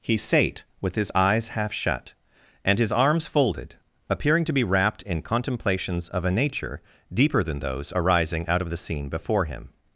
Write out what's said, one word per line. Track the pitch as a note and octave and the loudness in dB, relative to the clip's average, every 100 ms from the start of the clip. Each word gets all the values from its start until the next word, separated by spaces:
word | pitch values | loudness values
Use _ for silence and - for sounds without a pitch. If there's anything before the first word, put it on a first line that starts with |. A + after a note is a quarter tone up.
He | - A2+ | 0 0
sate | - D#3+ D#2 - - _ | 4 4 2 -4 -20 _
with | F#2+ | -2
his | G#2+ G#2 | -2 0
eyes | F#2+ F#2+ A2+ A2+ | 2 4 2 -2
half | A2 G#2+ | -4 -4
shut, | - - B1+ - _ _ _ _ _ | -4 -4 -4 -8 _ _ _ _ _
and | - G2+ | -2 2
his | A2+ | 2
arms | G#2+ C3+ D#3+ - | 2 2 2 0
folded, | D3 B2 D2 - - _ _ - | 2 2 0 -10 -18 _ _ -4
appearing | F#2+ D3 E3 | -2 2 2
to | D#3 | 2
be | C#3 | 0
wrapped | G#2 F#2+ G2 - | 2 4 2 -2
in | G#2 E2 | -4 -4
contemplations | - A#2 B2 B2 G#2 F#2+ - F2 E2+ | 0 -2 0 -2 0 0 -2 -4 -2
of | F#2 | -2
a | F2+ | 0
nature | F#2+ C#3+ - A#1 C2 _ _ _ | 0 0 -4 -8 -10 _ _ _
deeper | F#2 D3 D3 | 2 2 2
than | D#2+ D2 | 0 -4
those | C#2 C2 C#2+ | -4 -4 -4
arising | F#2 F2 F2 D#2+ D#2+ E2+ | 0 2 2 2 -2 0
out | F2 | -2
of | E2+ | -2
the | E2+ | -6
scene | - D2+ C#2+ | -4 -6 -4
before | D#2+ - G#2+ | -6 -2 0
him. | D2 A#1 A#1 _ _ | 0 -6 -14 _ _